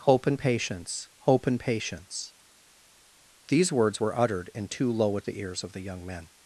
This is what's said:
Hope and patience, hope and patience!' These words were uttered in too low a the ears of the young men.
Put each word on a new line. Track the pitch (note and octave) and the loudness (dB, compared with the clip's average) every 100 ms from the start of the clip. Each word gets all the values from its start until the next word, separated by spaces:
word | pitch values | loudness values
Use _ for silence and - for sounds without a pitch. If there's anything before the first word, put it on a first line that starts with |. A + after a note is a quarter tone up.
Hope | - C3 | 6 4
and | D3+ C#3 | 4 0
patience, | C3 A#2 - F#2 E2+ - - _ | 0 0 -2 -8 -10 -12 -14 _
hope | - C3 | 4 4
and | - B2 | 4 -2
patience!' | - A2 - F2 F2 - - _ _ _ _ _ _ _ _ _ _ _ - | -2 -4 -6 -10 -12 -12 -12 _ _ _ _ _ _ _ _ _ _ _ 0
These | C#3+ F3+ | 2 4
words | C3+ A2 G2+ | 4 2 2
were | G#2+ A#2+ | -2 2
uttered | A#2+ F#2+ F2 A#2 | 0 0 -6 -8
in | G2 | -8
too | - C3 | -2 -2
low | A2+ G#2+ G2+ | 2 2 2
a | |
the | - G2 | -4 -8
ears | G2 F#2 | -8 -8
of | F#2 | -10
the | G2 | -10
young | F#2+ F2+ | -10 -10
men. | F2+ F2+ D#2+ _ | -10 -12 -14 _